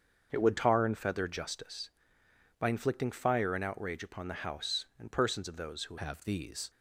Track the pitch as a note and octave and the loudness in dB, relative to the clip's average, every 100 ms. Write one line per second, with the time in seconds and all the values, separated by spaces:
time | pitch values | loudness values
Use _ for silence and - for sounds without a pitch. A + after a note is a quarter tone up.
0 | _ _ _ A#2+ A2 G#2 A#2+ A2+ A2+ G#2+ | _ _ _ 4 4 6 6 6 4 2
1 | G2 G2 F2+ F2 D#2+ - - - - _ | -2 0 -2 -4 -8 -10 -12 -12 -14 _
2 | _ _ _ _ _ _ A#2 A#2 C3+ - | _ _ _ _ _ _ 0 2 0 0
3 | B2 - B2 B2 G2 F#2 G2 - F#2+ E2 | -2 2 4 4 4 2 -2 -2 -4 -6
4 | G2 - F2+ F2 F#2 D2+ - - - - | -8 -8 -6 -4 -6 -6 -4 -4 -6 -14
5 | A2+ - B2 - F#2 E2 D#2+ D2+ - E2 | -4 2 2 0 -6 -8 -8 -8 -10 -8
6 | E2 D2+ - G2 B1 - - _ | -8 -6 -4 -4 -4 -10 -12 _